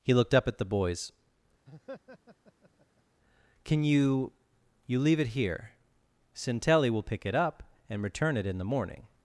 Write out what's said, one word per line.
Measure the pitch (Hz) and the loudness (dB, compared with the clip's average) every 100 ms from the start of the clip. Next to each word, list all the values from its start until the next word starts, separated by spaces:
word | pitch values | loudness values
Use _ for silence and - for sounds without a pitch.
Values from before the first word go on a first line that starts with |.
He | - | 4
looked | 123 117 | 2 4
up | 131 123 | 4 2
at | - | -6
the | |
boys. | 98 101 90 87 - _ _ _ _ _ - 147 - 254 - 247 _ - 220 _ 196 _ _ _ _ _ _ _ _ _ | -4 0 0 -4 -10 _ _ _ _ _ -20 -20 -18 -18 -18 -20 _ -20 _ _ _ _ _ _ _ _ _ _ _ _
"Can | - 156 | 0 2
you | 147 143 139 135 131 _ _ _ _ _ - | 4 4 4 2 -2 _ _ _ _ _ -4
you | 123 | 0
leave | 147 160 | 2 2
it | 131 127 | 0 -2
here? | 101 80 107 _ _ _ _ _ _ | -2 -4 -10 _ _ _ _ _ _
Sintelli | - - 117 - 160 127 | -10 -4 -2 2 2 2
will | 110 | 0
pick | - 104 101 | -4 -6 -4
it | |
up | 135 170 - - _ _ | -2 -2 -6 -20 _ _
and | 107 | -6
return | 101 - 156 127 | -6 -2 -2 0
it | 98 | -4
in | 92 | -4
the | |
morning." | 92 135 98 - - _ | -4 -4 -6 -10 -20 _